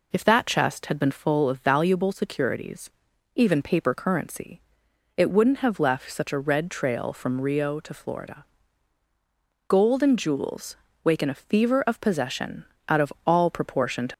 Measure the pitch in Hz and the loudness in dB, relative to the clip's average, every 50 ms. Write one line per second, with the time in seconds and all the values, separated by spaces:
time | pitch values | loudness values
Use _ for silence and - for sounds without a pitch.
0 | _ _ - 180 - 214 220 247 - - - 156 135 143 - - - - 160 147 | _ _ -6 0 4 4 4 4 2 0 0 2 0 0 -2 -6 -6 -6 -4 0
1 | 143 139 - - - 156 151 147 151 127 131 131 _ 135 135 147 165 185 185 175 | 0 0 0 0 -2 0 2 2 2 0 0 0 _ 2 2 4 4 2 2 2
2 | 185 196 202 - 208 - - - 135 110 98 113 - - - - - - _ _ | 0 -4 -2 -4 -6 -6 -2 -2 -2 -2 -2 -4 -8 -12 -12 -14 -16 -20 _ _
3 | _ _ _ _ _ _ _ - 240 202 165 143 - - - 165 _ 127 127 - | _ _ _ _ _ _ _ 2 4 4 4 0 2 0 -2 0 _ 0 -2 0
4 | - 190 185 151 - - - - - - - - _ _ _ _ _ _ _ _ | -2 -2 0 0 -2 -6 -12 -14 -14 -14 -16 -20 _ _ _ _ _ _ _ _
5 | _ _ _ - 180 - 180 208 220 254 277 - - 247 196 - 151 135 127 - | _ _ _ 2 2 4 4 4 4 4 2 2 0 -2 0 2 0 0 0 -2
6 | - - - - 151 - 151 139 139 156 143 147 165 180 - - - 131 120 - | -6 -12 -8 -8 -6 -4 -4 -4 0 0 0 0 0 -4 -6 -4 -2 -2 -2 -2
7 | - - - - - 127 127 131 131 139 143 147 147 143 147 151 - - 151 - | -4 -8 -8 -4 -4 -4 -2 -2 -2 -2 -2 -2 -2 -2 -4 -8 -10 -12 -16 -10
8 | - - - - - - - 147 - _ _ _ _ _ _ _ _ _ _ _ | -10 -8 -8 -8 -10 -14 -16 -18 -20 _ _ _ _ _ _ _ _ _ _ _
9 | _ _ _ _ _ _ _ _ _ _ _ _ _ _ 190 190 202 226 262 262 | _ _ _ _ _ _ _ _ _ _ _ _ _ _ 4 4 4 4 2 2
10 | 294 285 254 202 - 156 143 135 - - - - - - - _ _ _ _ _ | 4 2 2 2 0 -2 -2 -2 -4 -6 -8 -10 -12 -16 -18 _ _ _ _ _
11 | _ 160 165 - 156 139 131 - _ _ - 208 226 233 254 269 - 233 233 - | _ 0 0 2 0 -4 -4 -8 _ _ 2 2 4 2 2 0 0 -2 -4 0
12 | - 220 175 151 123 131 - - - - - - - _ _ _ _ - 156 151 | -2 -2 0 0 -2 -4 -4 -8 -8 -8 -8 -14 -16 _ _ _ _ 0 2 2
13 | 147 139 - _ _ - 170 175 175 170 - - 147 - - 139 123 120 - - | 2 0 -4 _ _ 2 4 4 4 2 0 -2 -6 -4 -2 -2 -2 -2 -2 -6
14 | 123 127 - | -6 -6 -6